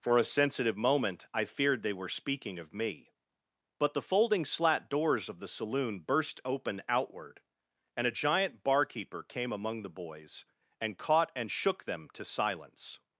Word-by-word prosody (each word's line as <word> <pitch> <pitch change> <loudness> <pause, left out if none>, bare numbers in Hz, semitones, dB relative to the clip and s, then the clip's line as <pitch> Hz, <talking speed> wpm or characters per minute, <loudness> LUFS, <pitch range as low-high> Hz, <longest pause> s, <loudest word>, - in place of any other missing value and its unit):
For 120 0 +5
a 120 - +7
sensitive 140 -5 +2
moment 105 - +2
I - - +1
feared 140 -3 +1
they 105 - 0
were 95 -1 -7
speaking 135 -9 -4
of 80 -2 -12
me; 110 0 -4 0.7
but 145 -1 +2
the - - +1
folding 205 -3 +3
slat 165 +2 +2
doors 150 +2 +2
of - - -11
the - - -8
saloon 115 -3 -2
burst 145 - 0
open 130 -7 -3
outward, - - -2 0.6
and 120 +1 +2
a 120 - -1
giant 175 +6 +2
barkeeper 135 -6 +1
came 125 0 -4
among 110 +2 -4
the 95 - -8
boys 80 -4 -11 0.4
and 110 -4 -2
caught 160 +2 +4
and 120 -5 -4
shook 190 -1 +1
them 80 -2 -6
to - - -10
silence. - - -3
125 Hz, 170 wpm, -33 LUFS, 105-145 Hz, 0.7 s, a